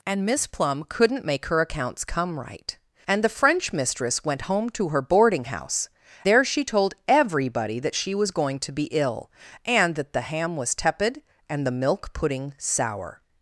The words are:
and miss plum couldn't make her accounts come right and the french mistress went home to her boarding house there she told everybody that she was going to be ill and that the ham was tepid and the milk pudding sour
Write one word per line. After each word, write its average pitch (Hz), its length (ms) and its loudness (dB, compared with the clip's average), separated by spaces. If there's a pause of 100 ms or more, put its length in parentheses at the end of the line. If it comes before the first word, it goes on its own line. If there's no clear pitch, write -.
and 196 200 -2
miss 247 220 0
plum 147 400 -2
couldn't 240 380 2
make 143 220 -2
her 160 140 2
accounts 147 420 -4
come 170 360 -4
right - 380 -12 (300)
and 202 160 2
the 226 60 4
french 320 420 2
mistress 127 520 -2
went 143 200 -2
home 208 280 0
to 185 180 -2
her 147 120 2
boarding 180 440 4
house 98 440 -4 (360)
there 233 180 8
she 285 200 -2
told 196 300 2 (140)
everybody 135 720 2
that 143 160 -2
she - 180 -4
was 202 180 0
going 139 280 -2
to - 120 -8
be 147 140 -2
ill 131 440 -2 (360)
and 190 300 2
that 147 180 -6
the 123 80 0
ham 160 340 -4
was 127 180 -4
tepid 214 480 0 (260)
and 143 180 -2
the 127 60 0
milk 131 420 -2
pudding 139 440 -4
sour 104 640 -4 (200)